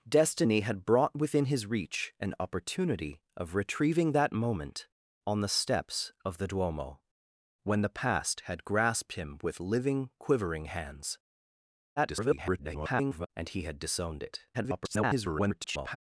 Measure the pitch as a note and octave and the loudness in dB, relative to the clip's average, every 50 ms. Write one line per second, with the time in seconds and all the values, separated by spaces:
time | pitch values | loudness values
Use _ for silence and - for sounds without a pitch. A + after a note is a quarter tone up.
0 | _ A2 B2+ D3+ D#3 - - - F3 A#2 G#2+ G#2+ G2+ A#2 A2 F#2+ F2+ - A2+ B2 | _ 6 6 6 6 6 4 4 4 6 6 4 4 2 -4 -2 4 6 6 6
1 | C#3 - _ D3 D3 - - D3 C#3+ C3 C#3+ B2 G#2 G2+ A#2 A2 D#2+ - - - | 6 4 _ -2 -2 2 2 2 4 4 2 0 0 0 -2 -2 -2 -2 -4 -6
2 | - - _ _ G2+ G2 F2 - F#2 - - F2+ - - - - F#3 E3+ A#2 D#2+ | -6 -6 _ _ -4 -4 -2 -4 -6 -4 -4 -4 -4 -4 -2 -2 0 0 0 -2
3 | D#2+ D2 C#2+ - _ _ _ - F2+ D#2+ E2+ G2+ G2 - - - D3+ D3+ E3 E3+ | -4 -8 -8 -12 _ _ _ -8 -6 0 0 0 0 0 0 2 2 4 4 4
4 | E3+ D#3+ C#3 D3 D3 - - A2 A#2 A#2+ A2+ E2 C#2+ C#2 - - - _ _ _ | 2 4 4 4 2 4 2 0 0 0 0 -2 -4 -6 -10 -12 -14 _ _ _
5 | _ _ _ _ _ G2+ G#2 G#2 G2+ G2 - - - - B2 F2 C#2+ - - - | _ _ _ _ _ 0 0 2 2 2 0 0 2 2 0 0 0 -2 -6 -6
6 | - - _ _ _ G2 F2 E2 G2 F#2 G2 F#2+ F#2 F2 D#2+ D2 C2+ C2 C#2 _ | -6 -6 _ _ _ -6 -4 -4 -4 -2 0 0 0 0 0 -4 -6 -8 -10 _
7 | _ _ _ _ _ _ _ _ _ _ _ _ _ G2 G#2 G#2 G2+ G2+ _ - | _ _ _ _ _ _ _ _ _ _ _ _ _ 0 2 2 2 0 _ -2
8 | - C3 G#2 D#2 - - - - - - F2+ E2 _ - G2+ G#2+ A2+ A#2 A2+ - | 0 0 0 2 0 -2 -6 -6 -6 -8 -8 -8 _ 0 2 2 2 2 2 0
9 | - - - - E2 D2 D2 D2 - E2+ - - E2+ F#2+ G#2+ B2 B2+ C#3 C#3 C3+ | -6 -6 -8 -8 -8 -8 -8 -4 -4 -4 -4 -4 -2 0 0 0 2 0 0 0
10 | C3 B2+ _ _ - - C#3+ A#2+ G2+ E2+ D#2+ D#2 D#2 D#2 - F2 D#2 C#2+ C#2+ C#2+ | -2 -6 _ _ 2 2 2 2 2 -2 -2 -4 -6 -6 -6 -8 -8 -8 -12 -10
11 | C#2+ - - _ _ _ _ _ _ _ _ _ _ _ _ _ _ _ _ D3 | -8 -8 -8 _ _ _ _ _ _ _ _ _ _ _ _ _ _ _ _ -2
12 | D3 - - - G#2+ C3+ C#3+ - - - F#2 - C#2+ D2+ D2+ D2 D2+ - B2+ B2 | 0 0 0 0 2 2 0 0 2 0 0 0 -2 -6 -4 -4 -4 0 0 0
13 | C#3 C#3 - D#2+ F2 - _ - E2+ - - F#2+ E2 D#2+ D2+ C#2 D2+ D#2 - - | 0 0 -2 -6 -8 -8 _ -8 -8 -6 -6 -6 -6 -6 -8 -6 -6 -4 -4 -2
14 | F2 E2 D#2+ D2 - - - - - _ _ B2 G#2+ B2+ F#2 - - - - G#2+ | -4 -4 -6 -8 -10 -10 -12 -16 -18 _ _ -6 -4 -4 -4 -6 -6 -4 0 0
15 | A#2+ A#2+ C#3 B2 G2+ F2+ D#2 D2+ G2+ G2 G2 _ - - - D2+ C#2 - - _ | 2 2 2 2 0 -2 0 2 2 2 0 _ -4 -6 -6 -6 -6 -8 -10 _